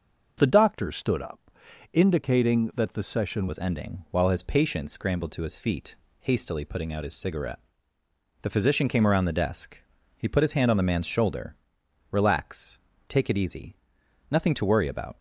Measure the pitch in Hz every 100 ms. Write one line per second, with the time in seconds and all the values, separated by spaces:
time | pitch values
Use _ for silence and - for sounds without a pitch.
0 | _ _ _ - 135 202 214 - 82 -
1 | - 80 65 - _ _ - - - 160
2 | 196 170 - 127 117 120 113 120 110 -
3 | 98 117 101 110 92 78 90 80 71 90
4 | - 90 92 92 - 139 156 80 71 -
5 | 98 90 80 - 82 - 117 78 - -
6 | _ _ - 123 - 80 73 87 80 78
7 | 73 - 95 78 64 57 _ _ _ _
8 | _ _ _ _ 104 110 107 - 135 123
9 | 107 98 90 80 82 - - - _ _
10 | _ _ 117 143 147 151 123 104 90 87
11 | 87 - 107 - - - _ _ _ _
12 | _ 101 104 82 - - - - _ _
13 | _ 139 131 101 90 - - - _ _
14 | _ _ _ 156 175 143 98 110 76 -
15 | - -